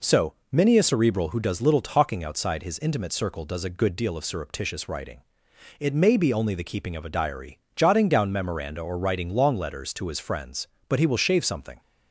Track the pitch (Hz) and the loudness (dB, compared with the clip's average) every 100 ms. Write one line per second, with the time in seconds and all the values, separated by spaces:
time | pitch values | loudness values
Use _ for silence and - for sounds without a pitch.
0 | - 131 78 _ _ 139 208 226 - 113 | 4 2 2 _ _ 4 6 6 4 4
1 | 117 95 80 117 104 90 135 147 - 147 | 4 2 -2 0 -2 0 2 2 2 2
2 | 147 98 78 - 95 80 90 80 156 139 | 2 0 -6 -4 -4 -4 -6 -4 -4 -2
3 | 90 - 101 85 76 90 92 87 107 87 | -4 -4 -4 -6 -8 -6 -6 0 0 0
4 | 113 80 - 87 73 - 101 - - 76 | -4 -2 -6 -8 -8 -6 -6 -6 -8 -8
5 | 67 62 _ _ _ _ - - 143 143 | -10 -16 _ _ _ _ -20 -6 -2 4
6 | 196 240 156 110 110 90 85 104 92 80 | 4 4 2 2 0 -2 -4 -6 -6 -8
7 | 78 82 80 67 67 - _ - 165 208 | -4 -2 -2 -4 -14 -20 _ 2 4 4
8 | 208 135 101 98 90 82 71 78 82 90 | 4 4 2 0 -2 -4 -6 -8 -6 -2
9 | 95 92 87 104 143 113 78 69 67 - | -2 -2 -2 2 2 2 -4 -6 -12 -6
10 | 90 76 - 82 65 - - _ _ 131 | -6 -6 -6 -6 -6 -12 -12 _ _ 0
11 | 156 120 - 185 - 78 71 60 _ _ | 2 2 2 0 0 -6 -10 -20 _ _
12 | _ | _